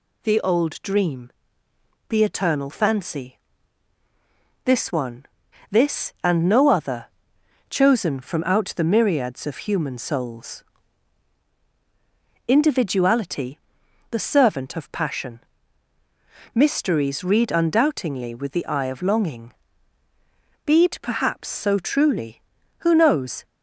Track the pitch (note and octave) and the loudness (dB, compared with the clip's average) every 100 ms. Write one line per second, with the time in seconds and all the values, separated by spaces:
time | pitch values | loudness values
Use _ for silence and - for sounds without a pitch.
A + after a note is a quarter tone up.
0 | _ _ - G#3+ F#3+ F3 E3 - - G3+ | _ _ 0 0 2 0 0 -4 -2 0
1 | F#3 C3 A#2+ _ _ _ _ _ _ _ | 0 -4 -14 _ _ _ _ _ _ _
2 | _ A3 G#3+ - F#3 C#3+ C#3 - G#3+ G#3+ | _ 0 0 0 0 0 -4 -2 0 0
3 | - D3 B2+ _ _ _ _ _ _ _ | -4 -10 -10 _ _ _ _ _ _ _
4 | _ _ _ _ _ _ - B3 - E3+ | _ _ _ _ _ _ 0 0 0 -4
5 | C3 A#2+ _ _ _ _ _ G3+ C#4+ - | -4 -8 _ _ _ _ _ 2 2 -2
6 | - _ F3 E3+ E3+ A3+ D4 F#3 - A#2+ | -12 _ 0 2 4 4 4 2 0 -8
7 | - _ _ _ _ _ _ - C#4 B3+ | -10 _ _ _ _ _ _ 2 4 4
8 | E3+ C3+ - D#3+ E3+ G3 G3+ - E3 G#3+ | 0 -4 -4 -4 0 -2 -2 -2 2 2
9 | A3 D#3 B2+ - D3+ - - G3+ C#3+ B2 | 2 0 -4 -6 -10 -8 -4 -2 -2 -6
10 | - C#3 B2 A2+ - - _ _ _ _ | -4 -4 -4 -10 -16 -18 _ _ _ _
11 | _ _ _ _ _ _ _ _ _ _ | _ _ _ _ _ _ _ _ _ _
12 | _ _ _ _ - C#4 D4+ C4 G#3+ G3 | _ _ _ _ 2 4 4 2 0 2
13 | F3+ A#3 F#3+ - B2+ C#3 _ _ _ _ | 2 2 -2 -6 -8 -10 _ _ _ _
14 | _ A3+ - C#4+ A#3+ D#3+ C3 E3+ - - | _ -8 0 4 4 2 -6 -10 -10 -6
15 | D#3+ - C3 A#2 _ _ _ _ _ _ | -4 -4 -10 -14 _ _ _ _ _ _
16 | _ _ _ - - A3+ D4 - - D#3+ | _ _ _ -20 -6 2 2 2 0 0
17 | C#3 C#3+ F3+ A3 A#3 E3+ E3 G#3 D4 - | 0 -2 0 2 2 0 2 2 0 -2
18 | D#3+ C3+ A#2+ A#2+ C#3 E3+ - D3 C3 C3 | -6 -6 -8 -6 -4 -4 -2 -2 -2 -2
19 | F3+ A3 F#3 A#2+ A#2 _ _ _ _ _ | 0 0 -2 -6 -16 _ _ _ _ _
20 | _ _ _ _ _ _ - D#4+ F4 - | _ _ _ _ _ _ 2 4 4 0
21 | - G#3+ C4+ - - - G#3 G3+ - - | -8 -2 -4 -4 -12 -6 -2 -2 -2 0
22 | D4+ G3 A2+ - _ _ _ _ E4+ D#4+ | 2 0 -6 -12 _ _ _ _ 2 4
23 | D#4+ D#3+ C3 - - _ | 4 2 -2 -10 -16 _